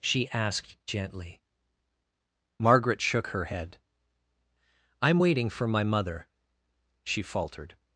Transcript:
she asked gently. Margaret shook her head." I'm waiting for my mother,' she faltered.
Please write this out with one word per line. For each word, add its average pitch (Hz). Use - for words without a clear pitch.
she 127
asked 110
gently. 95
Margaret 117
shook -
her 92
head." 85
I'm 160
waiting 160
for 120
my 110
mother,' 101
she -
faltered. -